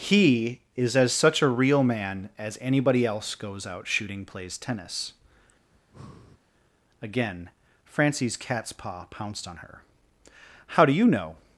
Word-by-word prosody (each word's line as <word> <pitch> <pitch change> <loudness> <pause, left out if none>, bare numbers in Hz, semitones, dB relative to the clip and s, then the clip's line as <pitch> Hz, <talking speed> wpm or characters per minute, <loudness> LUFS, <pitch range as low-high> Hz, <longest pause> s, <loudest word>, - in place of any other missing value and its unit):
He 125 - +4 0.2
is 125 0 0
as 125 -2 +5
such 155 0 +4
a - - +7
real 135 +2 +4
man 100 -5 -2
as 105 0 -8
anybody 130 -1 +2
else 105 -2 -4
goes 100 -1 -11
out 90 -2 -11
shooting 100 -3 -3
plays 90 -3 -11
tennis" - - -7 1.9
Again 105 -6 -5 0.3
Francie's 145 -7 0
cat's - - -6
paw 90 0 -12
pounced 105 -1 -10
on 85 -2 -15
her. - - -20 0.8
"How - - +6
do - - +5
you 215 - +4
know?" 80 - +1
115 Hz, 135 wpm, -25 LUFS, 100-130 Hz, 1.9 s, a